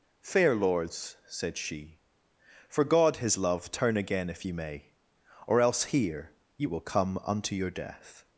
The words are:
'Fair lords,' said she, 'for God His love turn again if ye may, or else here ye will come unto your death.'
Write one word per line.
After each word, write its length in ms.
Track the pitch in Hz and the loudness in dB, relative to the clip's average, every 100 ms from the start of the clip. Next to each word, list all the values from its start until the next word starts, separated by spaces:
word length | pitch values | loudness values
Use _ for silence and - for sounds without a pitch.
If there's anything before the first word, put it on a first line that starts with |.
| _ _ | _ _
'Fair 340 | - 196 170 | 0 4 4
lords,' 600 | 113 95 87 82 - - - _ | 4 4 2 -2 -8 -14 -16 _
said 300 | - 87 - | -8 -6 -6
she, 440 | - 78 76 80 _ _ _ _ _ - _ | -8 -10 -12 -20 _ _ _ _ _ -20 _
'for 140 | - | 0
God 340 | 143 165 160 - | 4 6 4 2
His 200 | 117 98 | -2 0
love 340 | 90 90 - | 0 0 -4
turn 260 | - 120 107 | -2 0 0
again 320 | 95 95 87 | -2 -2 -4
if 160 | 82 | -6
ye 100 | 95 | -6
may, 400 | 85 80 71 _ _ _ _ _ - - | -6 -8 -10 _ _ _ _ _ -20 0
or 140 | 117 | 4
else 240 | 120 120 | 4 2
here 500 | - 147 98 76 76 _ _ - | 0 0 0 -4 -12 _ _ -8
ye 100 | 143 | -4
will 140 | 82 | -4
come 380 | - 104 95 92 | 0 0 0 -2
unto 300 | - 107 - | -2 -4 -2
your 160 | 98 92 | -4 -4
death.' 540 | 87 73 - - - _ | -6 -10 -12 -20 -20 _